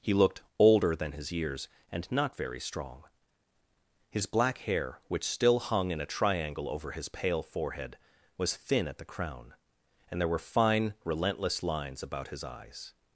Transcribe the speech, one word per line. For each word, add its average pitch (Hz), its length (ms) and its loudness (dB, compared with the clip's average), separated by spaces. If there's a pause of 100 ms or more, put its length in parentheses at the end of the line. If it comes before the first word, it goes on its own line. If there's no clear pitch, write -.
He 104 120 2
looked 98 280 6 (160)
older 104 380 8
than 78 160 -4
his 73 200 -8
years 80 360 -4 (240)
and 87 200 -6
not 135 240 -2
very 64 240 -6
strong. 67 440 -8 (1040)
His 104 160 -2
black 123 340 0
hair, 80 480 -2
which 85 160 -2
still 120 360 4
hung 95 320 0
in 78 100 -2
a 76 40 -4
triangle 78 640 -2
over 73 240 -6
his 80 160 -8
pale 85 360 -2
forehead, 69 540 -6 (400)
was - 200 -2
thin 110 300 -2
at 69 100 -8
the - 80 -14
crown, 69 480 -8 (560)
and 87 100 -4
there 87 80 2
were 82 120 0
fine, 110 560 2 (100)
relentless 87 580 -2
lines 71 400 -4
about 71 260 -8
his 73 140 -10
eyes. 60 500 -14 (220)